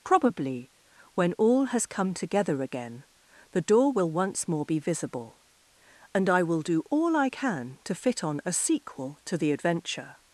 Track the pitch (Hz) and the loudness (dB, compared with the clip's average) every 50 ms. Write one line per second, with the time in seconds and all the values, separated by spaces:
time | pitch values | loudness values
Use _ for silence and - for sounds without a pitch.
0 | _ - 370 370 - 247 185 - 143 135 131 123 123 _ _ _ _ _ _ - | _ 4 4 6 6 2 0 0 -4 -4 -4 -6 -10 _ _ _ _ _ _ -20
1 | - - _ - 180 175 170 - 220 226 247 262 277 247 247 233 - - - - | -20 -6 _ 2 2 2 4 4 4 6 6 4 2 2 0 -2 -2 -2 -2 -2
2 | 190 190 175 - - 175 - 202 196 175 156 135 135 131 - 127 120 120 117 123 | -2 -2 -2 -6 -6 0 0 0 0 0 -2 -2 -4 -6 -6 -8 -8 -10 -14 -16
3 | - _ _ _ _ _ - - - _ - 185 160 - 208 233 269 285 262 208 | -18 _ _ _ _ _ -20 -20 -20 _ -4 -4 2 4 4 6 6 4 2 2
4 | 180 165 156 175 190 196 - - - - 165 151 147 - 160 156 - 180 165 - | 0 0 0 -2 -2 -2 -2 -6 -4 -2 -2 -2 -2 -2 -2 -2 0 -2 -2 -2
5 | - 131 - 127 117 110 - _ _ _ _ _ _ _ _ _ _ - - _ | -4 -8 -8 -10 -12 -12 -18 _ _ _ _ _ _ _ _ _ _ -20 -20 _
6 | - _ - 196 190 190 180 180 175 160 170 160 147 - 170 165 - - 294 302 | -20 _ -2 0 2 4 4 4 4 2 0 -2 0 0 0 0 0 0 0 0
7 | 330 339 320 302 269 262 - - - 262 196 139 120 127 135 - _ - 185 - | 2 2 2 2 2 0 -2 -2 -4 -2 -2 -4 -6 -8 -12 -14 _ -8 -8 -2
8 | - 254 240 - - 156 147 147 - 180 175 - - - 330 - _ - - - | -2 -2 -2 -2 -4 -4 -4 -4 -4 -4 -4 -2 0 0 -2 -2 _ -10 -12 -10
9 | 131 135 147 _ _ - 180 156 160 147 143 139 - 170 170 165 - - - - | -10 -10 -12 _ _ -6 -4 0 0 0 0 0 0 0 0 0 -4 -8 -10 -10
10 | 127 139 143 _ _ _ | -12 -16 -20 _ _ _